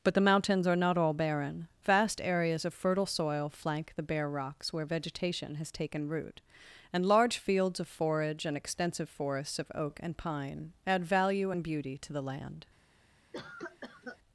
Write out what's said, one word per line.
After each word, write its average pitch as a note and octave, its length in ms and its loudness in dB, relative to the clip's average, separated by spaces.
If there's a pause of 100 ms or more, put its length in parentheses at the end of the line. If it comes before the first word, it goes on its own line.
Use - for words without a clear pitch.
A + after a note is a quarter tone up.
But F#3 120 4
the G3 60 6
mountains G3 440 4
are F3 100 4
not F3+ 220 4
all D#3+ 160 4
barren. D#3 540 -2 (180)
Vast G3+ 360 4
areas E3+ 440 2
of E3+ 80 -2
fertile F#3 320 2
soil D3 440 -2
flank D3+ 460 -4
the E3 80 -4
bare D3+ 260 -2
rocks C#3+ 440 -6
where D#3 120 -2
vegetation E3 720 -4
has D3+ 160 -8
taken D3+ 360 -4
root, D#3 340 -6 (500)
and F3+ 140 2
large A3 320 6
fields F#3+ 420 2
of F3 80 -4
forage D#3 580 0
and D3 120 -2
extensive E3+ 520 -4
forests C#3+ 500 -4
of D3 160 -8
oak D3 260 -4
and E3 160 -6
pine D3+ 560 -6 (140)
add F#3 180 2
value F#3+ 460 2
and F3+ 140 -2
beauty C#3+ 360 -4
to - 140 -12
the C#3+ 100 -2
land. C#3 420 -8 (1700)